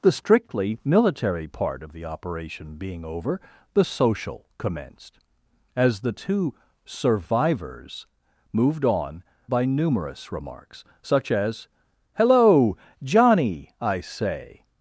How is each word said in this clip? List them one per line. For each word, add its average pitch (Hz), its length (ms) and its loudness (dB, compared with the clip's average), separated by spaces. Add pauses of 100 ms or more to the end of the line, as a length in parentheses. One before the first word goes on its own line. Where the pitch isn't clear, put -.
The 190 100 6
strictly 110 720 0
military 131 640 0
part 71 360 -6
of 76 80 -16
the 82 140 -12
operation 80 720 -10
being 87 300 -10
over, 85 340 -6 (360)
the 196 100 4
social - 600 -2 (100)
commenced. - 640 -8 (560)
As 123 240 2
the 117 120 -4
two 190 440 -4 (300)
"survivors" 104 1200 -2 (440)
moved 135 320 2
on 85 400 0 (260)
by 123 160 0
numerous 131 680 -2
remarks, 69 500 -12 (200)
such 135 280 0
as 107 380 -2 (460)
"Hello! 214 640 6 (240)
Johnny, 147 680 2 (100)
I 98 200 -2
say! 76 640 -6 (160)